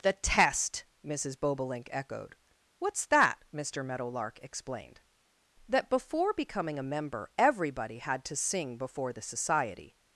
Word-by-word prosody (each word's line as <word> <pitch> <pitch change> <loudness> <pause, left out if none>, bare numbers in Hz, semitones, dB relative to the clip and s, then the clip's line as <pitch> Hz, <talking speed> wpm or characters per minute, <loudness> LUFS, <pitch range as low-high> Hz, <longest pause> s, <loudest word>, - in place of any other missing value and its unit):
"The 195 0 +5
test!" - - +4 0.2
Missus 140 -2 -4
Bobolink 130 -3 -2
echoed. 135 0 -7 0.4
"What's 400 +2 -1
that?" 295 -1 +6
Mister 145 -2 -5
Meadowlark 125 -3 -5
explained - - -10 0.7
that 265 +1 +2
before 315 - +2
becoming 190 - -3
a 135 +1 -5
member 150 -1 -5
everybody 140 - +3
had 130 +1 -3
to 155 - -6
sing 140 - -1
before 130 -1 -5
the 110 - -14
Society. 110 - -1
145 Hz, 130 wpm, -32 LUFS, 130-200 Hz, 0.7 s, that